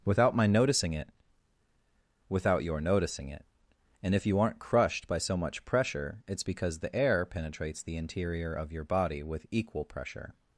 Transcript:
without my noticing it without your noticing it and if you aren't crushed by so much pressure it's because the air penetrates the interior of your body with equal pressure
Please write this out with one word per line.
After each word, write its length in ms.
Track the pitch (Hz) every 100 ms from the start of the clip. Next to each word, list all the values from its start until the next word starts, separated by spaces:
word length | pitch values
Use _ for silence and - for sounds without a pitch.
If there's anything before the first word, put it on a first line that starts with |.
without 320 | - 104 123
my 120 | 120 107
noticing 460 | 107 135 135 87
it 160 | 78 - _ _ _ _ _ _ _ _ _ _ _ _
without 360 | 95 104 87
your 180 | 82 76
noticing 480 | 82 98 82 - 69
it 160 | 73 - _ _ _ _ _
and 140 | 92
if 100 | 98
you 140 | 107 98
aren't 180 | 113 -
crushed 480 | - 120 95 - -
by 120 | 85
so 180 | - 92
much 260 | 82 -
pressure 600 | - 123 127 71 71 107 -
it's 160 | 98
because 380 | - 90 90 80
the 160 | 82
air 300 | 113 139 92
penetrates 580 | 90 90 80 78 78 76
the 140 | - 82
interior 560 | 82 92 87 82 82
of 180 | 76 78
your 140 | 80
body 380 | 76 92 87 73
with 220 | 76 80 -
equal 320 | 117 113 78
pressure 520 | 73 - 64 - - - _